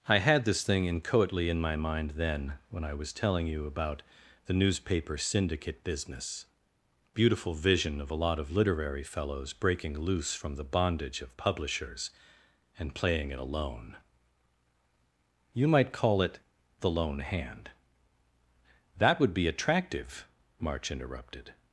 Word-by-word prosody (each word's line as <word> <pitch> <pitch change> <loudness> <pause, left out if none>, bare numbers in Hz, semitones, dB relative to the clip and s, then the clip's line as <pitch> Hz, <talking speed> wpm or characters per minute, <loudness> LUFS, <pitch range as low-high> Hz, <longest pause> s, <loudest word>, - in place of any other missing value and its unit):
I 105 - +8
had 145 +3 +6
this 105 - +2
thing 95 -2 +3
inchoately 85 +1 +2
in 85 -1 +1
my 80 -1 0
mind 80 0 -2
then, 75 -3 -2 0.2
when 85 - -7
I 75 -1 -5
was 75 +1 -7
telling 95 -7 +1
you 75 -2 -4
about 75 0 -4 0.5
the - - -1
newspaper 90 -4 +1
syndicate 85 0 -1
business - - -6 0.7
beautiful 110 -6 +3
vision 80 -2 +3
of 70 -1 -8
a 80 - -3
lot 85 0 0
of 75 +1 -6
literary 80 -9 +1
fellows 70 0 -6
breaking 90 -5 -1
loose 85 0 -1
from 75 -3 -6
the 75 - -7
bondage 90 +3 0
of - - -14
publishers - - -2 0.7
and - - -7
playing 80 -5 +1
it 65 - -7
alone" 70 +1 -6 1.6
"You 130 +5 +4
might 145 -5 +6
call 105 -5 +3
it 90 - 0 0.4
'The 95 - +2
Lone 80 -4 -1
Hand'; 70 - -6 1.3
that - - +7
would - - +5
be 90 -2 +2
attractive," 155 - 0 0.3
March - - -3
interrupted. 65 -1 -11
80 Hz, 140 wpm, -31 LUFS, 75-95 Hz, 1.6 s, I